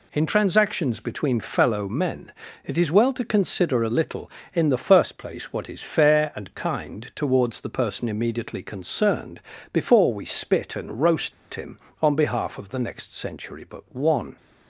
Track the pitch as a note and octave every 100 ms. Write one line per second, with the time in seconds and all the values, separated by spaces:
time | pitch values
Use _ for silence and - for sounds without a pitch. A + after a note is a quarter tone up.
0 | _ D3+ D#3 G#3 G3+ F#3 G3+ - C#3+ G#2+
1 | - - C#3+ A#2+ - - C#3+ G#2 G2+ A#2+
2 | F3 D#2+ - - - - - D3 D#3+ F3
3 | B3+ B3+ A#3 G#3 F3+ - E3 B2+ A2+ B2+
4 | - F2+ E2+ - - - D#3 B2+ - F#3
5 | B2 - F2+ E2+ - A2 - F2+ - -
6 | D3 D3+ D3+ - G2 - F3 B2+ D#2 F2+
7 | - - C#3+ B2+ B2 - A#2 - A2+ -
8 | A#2 G#2+ A#2 A2+ A2 G2+ - G2 F2+ -
9 | G#3 A#2 - F2 - - - D#3+ - A#3
10 | D#3 G#2 F2 - - E3+ G2+ G#2 F#2+ A2
11 | D#3+ E3 - _ _ - C#2 - - _
12 | D3+ C#3+ C#3 A2+ F2 - G2+ C3 A2 -
13 | - - F#2 F2 - D#2 - D#2 _ B2
14 | D3 C3+ C#2+ - _ _